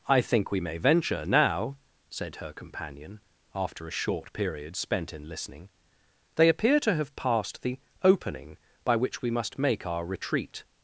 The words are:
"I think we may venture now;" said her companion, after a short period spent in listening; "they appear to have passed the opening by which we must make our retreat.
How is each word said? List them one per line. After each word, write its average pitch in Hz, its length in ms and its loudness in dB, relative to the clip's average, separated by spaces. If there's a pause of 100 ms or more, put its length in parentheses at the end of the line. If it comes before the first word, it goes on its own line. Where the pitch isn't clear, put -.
"I 135 140 6
think 110 300 2
we 95 120 2
may 82 160 -4
venture 101 480 2
now;" 113 500 2 (320)
said 85 280 -8
her 78 180 -10
companion, 80 680 -12 (340)
after 92 320 -4
a 82 100 -8
short - 360 -2
period 82 420 -4
spent - 380 -2
in 76 160 -10
listening; 80 400 -10 (680)
"they 165 120 6
appear 254 320 4
to 208 140 0
have 151 220 -2
passed 117 460 0
the 127 160 -2 (240)
opening 78 540 2 (300)
by 120 100 4
which 117 240 0
we 120 100 -2
must 117 280 -2
make 135 280 0
our 85 200 -2
retreat. 92 580 -4 (200)